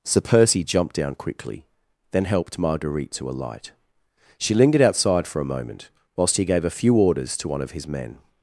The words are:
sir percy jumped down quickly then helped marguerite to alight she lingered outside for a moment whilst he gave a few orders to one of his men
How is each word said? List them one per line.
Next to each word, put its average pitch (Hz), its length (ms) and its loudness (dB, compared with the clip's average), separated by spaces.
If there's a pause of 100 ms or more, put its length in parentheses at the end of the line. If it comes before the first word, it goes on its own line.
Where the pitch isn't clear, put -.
sir - 180 2
percy 113 420 4
jumped 87 320 -2
down 71 200 -4
quickly - 500 -12 (460)
then 95 140 0
helped 90 320 -4
marguerite 78 560 -4
to 65 160 -8
alight 65 420 -10 (680)
she - 160 -2
lingered 143 260 6
outside 92 460 2
for - 140 -6
a 67 140 -4
moment 58 360 -12 (240)
whilst 90 220 0
he 98 80 0
gave 87 180 0
a 85 80 -2
few 120 240 2
orders 85 440 2
to 82 100 -8
one 71 120 -4
of 65 120 -8
his 71 140 -10
men 64 300 -8 (260)